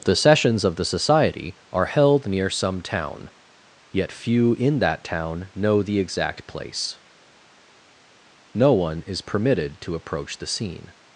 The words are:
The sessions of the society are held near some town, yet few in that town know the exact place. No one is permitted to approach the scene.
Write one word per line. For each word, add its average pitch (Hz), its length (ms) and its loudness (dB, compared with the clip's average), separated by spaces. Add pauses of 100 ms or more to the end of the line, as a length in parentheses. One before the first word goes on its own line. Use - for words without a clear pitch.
The 95 120 4
sessions 139 480 4
of 87 140 2
the 87 80 -2
society 104 680 0 (160)
are 92 140 0
held 143 420 2
near 95 220 0
some 95 320 -4
town, 73 480 -8 (640)
yet 92 200 -2
few 117 440 2
in 135 240 2
that 82 240 0
town 82 500 -6
know 104 300 2
the 101 160 0
exact 82 480 -4
place. - 500 -10 (1600)
No 127 200 6
one 82 340 0
is 95 140 -6
permitted 101 600 -2
to 85 120 -6
approach - 440 -8
the - 80 -10
scene. 82 460 -8 (220)